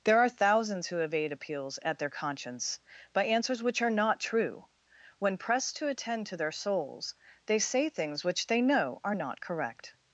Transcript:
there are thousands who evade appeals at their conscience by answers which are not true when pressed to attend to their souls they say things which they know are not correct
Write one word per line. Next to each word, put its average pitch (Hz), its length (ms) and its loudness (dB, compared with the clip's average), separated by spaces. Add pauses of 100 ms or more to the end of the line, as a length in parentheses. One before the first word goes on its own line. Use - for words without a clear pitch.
there 220 160 6
are 240 100 6
thousands 208 580 2
who 175 120 -2
evade 156 320 0
appeals 143 520 -6
at 160 160 -2
their 147 100 -2
conscience 135 720 -6 (340)
by 196 120 2
answers 226 360 0
which 240 220 0
are 233 80 2
not 214 280 2
true 196 460 -2 (540)
when 196 180 0
pressed 254 400 -2
to 302 120 -2
attend 233 380 -4
to 180 100 -10
their 156 140 -2
souls 151 640 -4 (320)
they 214 140 2
say 262 280 2
things 165 360 -4
which - 240 0
they 233 140 2
know 240 420 2
are 202 100 -2
not 160 300 -4
correct 147 520 -6 (200)